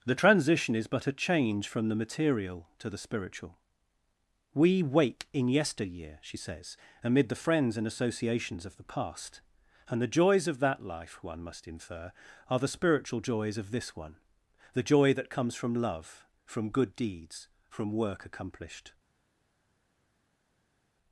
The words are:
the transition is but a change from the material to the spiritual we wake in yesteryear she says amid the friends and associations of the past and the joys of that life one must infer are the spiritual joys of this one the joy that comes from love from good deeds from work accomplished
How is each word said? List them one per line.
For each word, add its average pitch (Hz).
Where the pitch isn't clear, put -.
the 127
transition 165
is 110
but -
a 135
change 120
from 110
the 110
material 110
to 120
the 98
spiritual 90
we 180
wake 139
in 127
yesteryear 90
she -
says -
amid 123
the 123
friends 143
and 110
associations 117
of 95
the -
past -
and 117
the 120
joys 170
of 143
that 135
life 85
one 85
must 85
infer 82
are 127
the 135
spiritual 139
joys 107
of 101
this 120
one 80
the 127
joy 143
that 127
comes 120
from 120
love 98
from 107
good 120
deeds 90
from 104
work 107
accomplished -